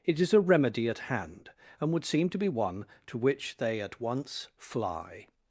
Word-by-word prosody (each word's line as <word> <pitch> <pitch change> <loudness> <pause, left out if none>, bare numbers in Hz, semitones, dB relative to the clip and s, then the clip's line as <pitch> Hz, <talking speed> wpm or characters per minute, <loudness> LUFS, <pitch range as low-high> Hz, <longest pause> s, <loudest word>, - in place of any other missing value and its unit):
It 170 -2 +1
is 180 +1 +3
a 215 - +11
remedy 140 - +4
at 115 - -4
hand, - - -6 0.3
and 150 +2 0
would 165 -2 -1
seem 165 +4 +2
to 195 - -4
be 200 0 +1
one 100 - -3 0.2
to 125 - -7
which 135 +4 0
they 110 -1 -1
at 100 +4 -9
once 130 +4 -4
fly. - - -6
140 Hz, 195 wpm, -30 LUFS, 115-175 Hz, 0.3 s, a